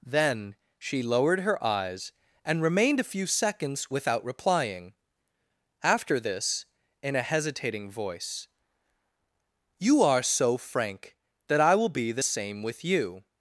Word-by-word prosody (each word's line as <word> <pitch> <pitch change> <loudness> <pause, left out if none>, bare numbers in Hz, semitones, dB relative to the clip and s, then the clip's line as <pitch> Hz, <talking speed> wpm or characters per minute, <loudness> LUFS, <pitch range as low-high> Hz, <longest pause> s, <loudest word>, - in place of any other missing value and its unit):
Then, 125 -7 0 0.2
she 135 -3 -3
lowered 130 +10 +3
her 205 +1 0
eyes, 95 -4 -2 0.3
and 160 +1 0
remained 215 - +4
a 255 - -2
few 195 -1 -4
seconds 160 - -1
without 135 -4 -1
replying; 125 - -1 0.9
after - - +2
this, - - -2 0.4
in 140 -1 -1
a 125 - -1
hesitating 135 -10 -3
voice: 100 -5 -7 1.3
"You 275 +10 +5
are 130 -3 +5
so 120 -1 +3
frank 110 -5 -5 0.3
that 150 +1 +3
I 155 - +7
will 225 +2 +2
be 115 -1 -3
the 135 +2 -1
same 105 -5 -1
with 115 +6 -7
you. 100 - -1
135 Hz, 135 wpm, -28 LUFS, 110-165 Hz, 1.3 s, I